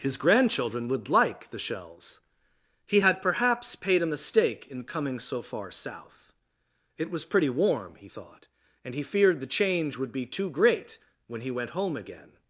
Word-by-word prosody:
His 135 -1 -2
grandchildren 145 - +3
would 130 +1 -3
like - - +3
the - - -9
shells. 85 -1 -4 0.7
He 205 0 +5
had 190 -1 +5
perhaps 240 +6 +1
paid 185 -2 +2
a - - +1
mistake 290 - +1
in 125 -2 -9
coming 140 -3 -5
so 120 +1 -5
far - - -9
south. - - -9 0.6
It 160 +1 -5
was 165 -3 -5
pretty 175 -9 +2
warm, 170 +11 0
he - - -19
thought, - - -17 0.4
and 125 - -8
he 145 - -4
feared 190 -1 +3
the 135 - -7
change 170 -2 +1
would 130 -2 -5
be 130 -2 -5
too 195 +9 -3
great 450 +1 +2 0.3
when 115 -1 -8
he 130 +3 -6
went 125 -1 -4
home 185 -1 -3
again. 100 - -13
160 Hz, 180 wpm, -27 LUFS, 130-200 Hz, 0.7 s, He